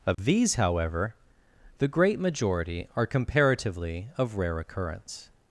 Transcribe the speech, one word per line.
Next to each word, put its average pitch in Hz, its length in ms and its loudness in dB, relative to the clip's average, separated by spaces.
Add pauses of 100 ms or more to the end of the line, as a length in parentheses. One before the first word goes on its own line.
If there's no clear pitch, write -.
Of 95 180 -2
these, 208 300 4
however, 87 580 0 (640)
the 143 100 2
great 180 300 2
majority 92 680 -2 (100)
are 117 100 2
comparatively 113 1120 0
of 120 160 -2
rare 85 240 0
occurrence. - 720 -8 (200)